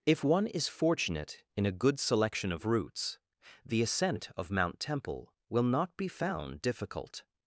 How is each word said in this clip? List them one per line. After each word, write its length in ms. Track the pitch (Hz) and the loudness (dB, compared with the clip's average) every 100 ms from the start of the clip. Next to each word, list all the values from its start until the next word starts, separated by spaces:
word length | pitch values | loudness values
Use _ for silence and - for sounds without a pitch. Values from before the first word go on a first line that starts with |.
| - | 4
If 180 | 156 | 4
one 240 | 143 175 220 | 4 4 2
is 220 | 165 - | -2 -6
fortunate 720 | - 165 165 - 78 76 - _ - | 0 2 2 0 -4 -6 -14 _ -2
in 100 | 101 | -2
a 60 | |
good 260 | 92 131 139 | 4 2 2
selection 540 | - 113 110 - 98 | 0 2 2 0 -4
of 140 | 85 107 | -2 0
routes, 520 | 113 71 - - - _ _ - - - | 0 0 -6 -8 -10 _ _ -20 -20 -2
the 160 | 113 | 0
ascent 480 | 113 - 185 123 - - | 0 2 0 0 -6 -8
of 160 | 87 | -2
Mount 260 | 98 87 - | 0 0 -2
Temple 560 | - 147 92 65 - _ _ | -4 -4 -4 -8 -10 _ _
will 140 | 117 | 2
not 320 | 123 131 180 - | 4 2 0 -4
be 120 | 190 | -6
found 540 | - 175 78 69 73 | -4 -4 -2 -6 -4
difficult. 640 | - 120 101 - - - _ _ | -4 -4 -6 -6 -8 -16 _ _